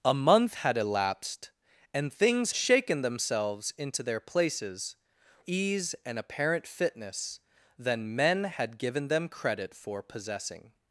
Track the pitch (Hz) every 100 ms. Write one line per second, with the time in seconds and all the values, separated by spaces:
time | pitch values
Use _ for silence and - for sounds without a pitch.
0 | 131 139 139 214 240 - 139 117 104 104
1 | 98 95 - - - _ _ _ _ 143
2 | 143 - 214 240 240 - - 254 254 151
3 | 127 120 - 113 104 104 - - 143 -
4 | 123 110 - 175 165 - 104 92 - -
5 | _ _ _ _ - 185 196 196 175 -
6 | 127 117 - - 147 165 - - 175 120
7 | 104 - - - _ _ _ - 123 117
8 | 110 117 151 185 202 156 113 113 123 135
9 | 143 156 165 - 127 104 95 - - 101
10 | - 113 101 101 - 85 107 _ _